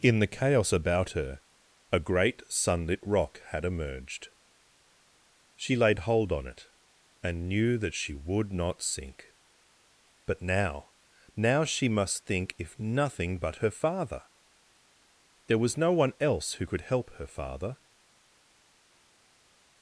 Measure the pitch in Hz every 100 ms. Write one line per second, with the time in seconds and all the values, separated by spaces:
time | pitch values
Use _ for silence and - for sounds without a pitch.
0 | 127 113 104 - 135 139 98 92 82 87
1 | 92 - 65 67 _ _ _ _ _ 87
2 | 78 90 101 - - - - 87 82 92
3 | 101 101 76 - - 80 90 87 73 65
4 | 65 - - _ _ _ _ _ _ _
5 | _ _ _ _ _ - - 127 113 101
6 | 87 113 104 76 64 - - _ _ _
7 | _ _ 90 85 87 101 117 120 95 -
8 | - 69 80 101 104 92 87 - - -
9 | 67 - - _ _ _ _ _ _ _
10 | _ _ - - 90 95 95 73 - _
11 | _ _ - - 113 139 156 - 127 107
12 | 98 - - 95 92 - 80 - 107 127
13 | 143 - 87 92 82 - 110 - 156 185
14 | 131 69 - _ _ _ _ _ _ _
15 | _ _ _ _ - 113 120 147 165 175
16 | 175 - 170 90 - - 90 92 - 127
17 | - - 69 - 67 65 92 139 _ _
18 | _ _ _ _ _ _ _ _ _ _
19 | _ _ _ _ _ _ _ _